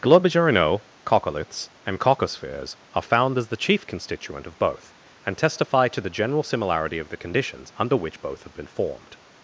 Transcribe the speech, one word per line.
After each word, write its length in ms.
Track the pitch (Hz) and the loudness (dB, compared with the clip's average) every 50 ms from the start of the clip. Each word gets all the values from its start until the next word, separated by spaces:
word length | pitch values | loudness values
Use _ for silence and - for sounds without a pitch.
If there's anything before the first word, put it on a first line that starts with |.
Globigerinoe, 800 | - 120 160 180 180 180 160 170 170 160 120 92 82 76 90 107 - - - - - | 8 8 8 8 8 4 2 4 4 4 4 4 4 4 2 0 -4 -12 -20 -14 0
coccoliths, 640 | - 110 107 - 87 73 76 76 - - - - - - - - | 2 2 2 2 0 -4 -4 -8 -8 -10 -14 -14 -14 -18 -10 -6
and 140 | 104 95 92 | -6 -4 2
coccospheres 760 | - 127 135 - 95 87 - - - 67 69 71 65 - - - - - - | 2 2 4 4 0 -4 -4 -10 -10 -10 -8 -10 -10 -12 -14 -18 -20 -4 -4
are 80 | 92 - | -4 0
found 340 | - 120 117 127 135 131 | 2 2 2 2 2 0
as 120 | 127 117 104 | -2 -2 -4
the 80 | 110 | -6
chief 280 | - - - 208 202 - | -4 0 0 0 0 -2
constituent 600 | - - 87 - - 87 - - - 78 69 69 | -8 -10 -10 -6 -8 -8 -8 -8 -12 -12 -12 -14
of 100 | - 82 | -14 -4
both, 360 | - - 82 65 - - - - - - - - - - | 0 0 0 0 -4 -16 -20 -20 -20 -20 -20 -20 -8 -8
and 100 | 98 95 | -8 -2
testify 500 | - - 156 - - - - - 131 127 | 0 0 0 0 0 -2 2 4 2 2
to 140 | 120 - 120 | 2 0 -4
the 80 | 98 95 | -6 -6
general 320 | 85 - 107 120 143 156 | -2 -2 -2 0 0 -2
similarity 560 | 147 - - 120 107 92 85 80 80 78 82 | -2 -2 -4 -2 0 0 0 0 -2 -2 -4
of 120 | 80 76 78 | -6 -8 -8
the 80 | - | -12
conditions 540 | - - 87 90 127 131 - - 64 67 - - | -12 -10 -2 -2 -2 -2 -2 -10 -14 -18 -18 -4
under 180 | - 110 123 139 | -4 0 0 0
which 280 | 113 85 80 - - | 0 0 -4 -8 -8
both 220 | - 71 67 - - | -10 -10 -10 -10 -14
have 100 | - - | -16 -14
been 120 | - 76 | -14 -16
formed. 520 | 73 - - 101 78 65 57 - - - - - - - - | -12 -4 -4 -4 -4 -4 -10 -16 -20 -20 -20 -20 -20 -20 -20